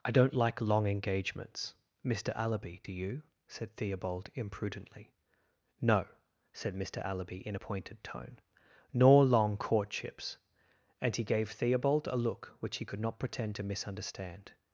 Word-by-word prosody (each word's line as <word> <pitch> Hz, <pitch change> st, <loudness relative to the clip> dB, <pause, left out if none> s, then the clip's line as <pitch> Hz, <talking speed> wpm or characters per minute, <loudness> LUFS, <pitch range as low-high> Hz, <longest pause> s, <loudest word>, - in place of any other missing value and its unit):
"I -, -, 0 dB
don't 130 Hz, 0 st, +7 dB
like 115 Hz, 0 st, +2 dB
long 105 Hz, -2 st, +3 dB
engagements, 100 Hz, -1 st, -3 dB, 0.3 s
Mister -, -, -1 dB
Allaby, 110 Hz, -5 st, -3 dB
do 95 Hz, -, -10 dB
you?" 95 Hz, +11 st, -5 dB, 0.3 s
said 115 Hz, -1 st, -9 dB
Theobald 95 Hz, -2 st, -4 dB
imprudently. 105 Hz, -4 st, -7 dB, 0.7 s
"No," -, -, +4 dB, 0.5 s
said -, -, -5 dB
Mister 95 Hz, 0 st, -5 dB
Allaby 95 Hz, -1 st, -5 dB
in 105 Hz, -, -4 dB
a -, -, -3 dB
pointed 95 Hz, -1 st, -8 dB
tone, -, -, -11 dB, 0.5 s
"nor 135 Hz, +3 st, +10 dB
long 110 Hz, -6 st, +5 dB
courtships," 105 Hz, -1 st, -2 dB, 0.6 s
and 125 Hz, -3 st, 0 dB
he 115 Hz, -, 0 dB
gave 110 Hz, 0 st, +1 dB
Theobald 125 Hz, +6 st, +2 dB
a 125 Hz, -, -1 dB
look 120 Hz, -1 st, -3 dB
which -, -, -4 dB
he -, -, -5 dB
could 100 Hz, -, -8 dB
not 115 Hz, +1 st, -3 dB
pretend 110 Hz, -4 st, -3 dB
to 105 Hz, -, -5 dB
misunderstand. 100 Hz, -2 st, -6 dB
105 Hz, 145 wpm, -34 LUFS, 95-120 Hz, 0.7 s, nor